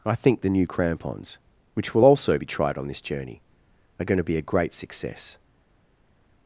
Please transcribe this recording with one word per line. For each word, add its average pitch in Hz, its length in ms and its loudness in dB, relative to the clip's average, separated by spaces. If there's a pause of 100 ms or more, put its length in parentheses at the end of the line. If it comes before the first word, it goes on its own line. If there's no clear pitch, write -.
I 107 120 0
think 120 260 2
the 95 100 0
new 95 160 4
crampons, 80 720 -4 (340)
which - 200 -6
will 117 120 8
also 135 340 6
be 67 100 -4
tried 71 320 -2
on 67 100 -8
this 69 120 -8
journey, 67 420 -8 (560)
are 90 60 -6
going 95 140 0
to 87 60 -2
be 82 120 -2
a 80 60 0
great 87 320 -2
success. - 640 -10 (1080)